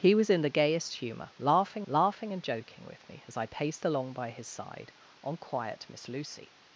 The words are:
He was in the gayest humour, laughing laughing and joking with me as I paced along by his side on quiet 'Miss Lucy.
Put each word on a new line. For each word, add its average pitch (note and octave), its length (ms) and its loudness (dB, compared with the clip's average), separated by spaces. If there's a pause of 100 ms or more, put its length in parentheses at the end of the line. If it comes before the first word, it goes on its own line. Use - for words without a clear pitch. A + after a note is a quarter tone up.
He G3 140 8
was G#3+ 160 4
in F3 100 6
the D3 80 2
gayest D3+ 460 2
humour, - 420 -8
laughing F3+ 480 2
laughing F#3 460 2
and F#3+ 100 -6
joking A#2+ 440 -6
with - 240 -16
me - 180 -16
as - 100 -10
I A2+ 100 -2
paced - 380 -4
along C3+ 280 0
by B2 180 -6
his A2+ 160 -14
side - 460 -12 (280)
on D3 140 -4
quiet A#2 540 -6
'Miss - 180 -16
Lucy. - 460 -10 (220)